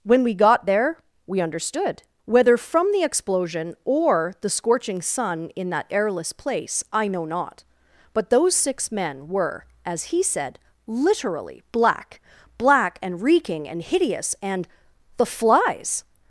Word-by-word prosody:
When 245 +4 +5
we 235 -2 +1
got 215 +4 +5
there 225 +12 +2 0.3
we 190 0 -1
understood. 165 - -4 0.2
Whether 240 +1 +6
from 335 - +1
the 400 -4 +2
explosion 175 - -2
or 260 - +2
the 205 - -3
scorching 230 -3 0
sun 170 -4 -2
in 185 -1 -6
that 150 -3 -4
airless 200 -5 -1
place, 275 -3 -3
I 215 -1 +1
know 180 -4 -4
not, 170 +2 -7 0.5
but 220 -3 -2
those 345 +10 +5
six 265 -5 +1
men 155 -9 -5
were, 185 -1 -3 0.2
as 170 -2 -5
he 350 +2 0
said, 390 +1 -2 0.3
literally 300 - -2
black 230 -1 +1 0.4
black 250 -6 +4
and 185 +1 -7
reeking 230 - +2
and 170 +1 -8
hideous 355 - -1
and 190 -3 -5 0.5
the 245 - +4
flies...! 225 +1 +2
215 Hz, 145 wpm, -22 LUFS, 175-260 Hz, 0.5 s, Whether